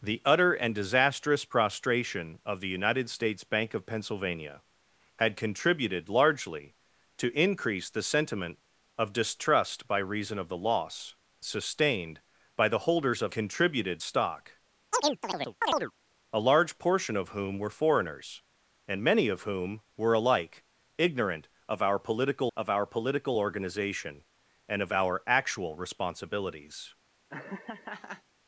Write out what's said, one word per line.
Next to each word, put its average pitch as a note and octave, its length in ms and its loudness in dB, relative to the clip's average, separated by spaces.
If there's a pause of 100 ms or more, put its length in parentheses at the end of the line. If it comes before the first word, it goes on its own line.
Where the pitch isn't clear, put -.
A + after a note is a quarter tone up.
The G#2+ 220 -2
utter E3+ 280 6
and A#2 200 0
disastrous C3 720 2
prostration G#2+ 960 0
of G2+ 160 -4
the F#2+ 80 -6
United G#2+ 400 0
States G#2+ 360 -4
Bank A2 320 -2
of G2+ 100 -4
Pennsylvania F#2 760 -6 (580)
had A2 180 2
contributed G#2+ 720 0
largely G2+ 640 2 (440)
to B2 120 0 (100)
increase D3 520 0
the A2 100 -4
sentiment G#2 560 -2 (400)
of G#2 160 -2
distrust - 720 0
by G2+ 120 0
reason G2+ 400 -4
of F2 80 -6
the F2+ 100 -6
loss F2+ 560 -2 (280)
sustained G2+ 800 -2 (340)
by A2 140 4
the G#2+ 140 0
holders D3 380 2
of G2+ 120 -2
contributed G#2+ 720 0
stock, F#2 500 -2 (1800)
a A2 60 4
large D3 380 4
portion F3+ 380 0
of F#2 140 -2
whom G2 280 -4
were G#2 120 -4
foreigners G2 720 0 (440)
and G2 160 -4
many E3+ 260 4
of F#2 160 -4
whom G2 360 -4 (160)
were A2+ 160 2
alike A2 520 2 (340)
ignorant A#2 500 0 (180)
of G2+ 140 -4
our G2+ 180 2
political B2 560 0
of G#2+ 140 -4
our G2+ 180 2
political B2+ 520 -2
organization G2 840 -4 (440)
and G2+ 140 -2
of F#2 100 -2
our F#2+ 360 2
actual G#2+ 480 0
responsibilities. F2 1200 -6 (1500)